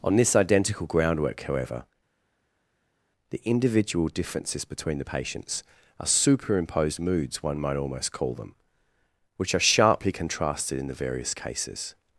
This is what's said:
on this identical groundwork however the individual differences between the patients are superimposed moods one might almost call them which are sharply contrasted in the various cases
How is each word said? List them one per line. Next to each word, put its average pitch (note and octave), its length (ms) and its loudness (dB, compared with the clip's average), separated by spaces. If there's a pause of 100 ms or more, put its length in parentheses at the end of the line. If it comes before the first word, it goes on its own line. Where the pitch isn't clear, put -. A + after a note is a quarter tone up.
on F#2+ 120 4
this A#2+ 200 4
identical G2 520 4
groundwork D#2+ 540 0
however B1 440 -4 (1500)
the - 120 -8
individual A2 640 2
differences - 560 -6
between D2+ 340 -6
the C#2 80 -4
patients - 600 -8 (360)
are - 60 -8
superimposed F2 960 2
moods E2+ 420 -2
one D2 180 -2
might C#2+ 180 -2
almost C2+ 340 -6
call B1+ 240 -2
them G#1 180 -12 (840)
which - 200 -2
are F2+ 40 4
sharply G#2+ 520 6
contrasted D2+ 680 -4
in C2+ 100 -4
the C2+ 60 -8
various B1+ 400 -4
cases - 600 -10 (240)